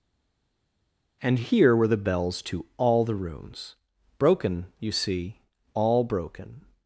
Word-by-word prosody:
And 125 0 +2
here 120 - +5
were 115 -1 +4
the 115 0 +2
bells 90 -2 -2
to 90 -3 -7
all 115 -2 +4
the 115 -1 -3
rooms. 85 -8 -11 0.4
Broken, 90 0 +2
you 110 -1 -5
see, 95 +1 -3 0.3
all 115 +3 +2
broken!" 105 -9 -8
105 Hz, 120 wpm, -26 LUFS, 90-115 Hz, 0.4 s, here